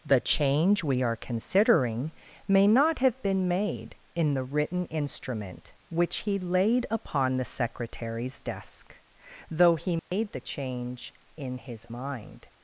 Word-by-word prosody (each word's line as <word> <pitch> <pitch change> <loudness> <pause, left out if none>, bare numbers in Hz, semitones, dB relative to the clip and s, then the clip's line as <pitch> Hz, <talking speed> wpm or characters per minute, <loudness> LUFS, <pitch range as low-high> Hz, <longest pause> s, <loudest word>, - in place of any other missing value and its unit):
The 135 - +5
change 155 - +3
we 130 -4 +1
are 115 -2 +1
considering 125 - +2 0.4
may 195 0 +6
not 280 +10 +5
have 260 -1 +2
been 190 -2 +1
made 190 +4 -2 0.2
in 160 -4 +2
the 135 -1 0
written 150 +7 -1
instrument 130 - -5 0.2
which 170 +1 +1
he 200 -2 -1
laid 190 +7 +2
upon 140 -12 0
the 130 - -1
Secretary's 120 +1 -4
desk, - - -7 0.6
though 170 +1 +6
he 170 +2 -2
made 195 +6 -2
the - - -6
change 125 -2 -5 0.2
in 130 -4 -5
his 115 -4 -10
mind. 125 0 -8
150 Hz, 140 wpm, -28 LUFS, 125-190 Hz, 0.6 s, may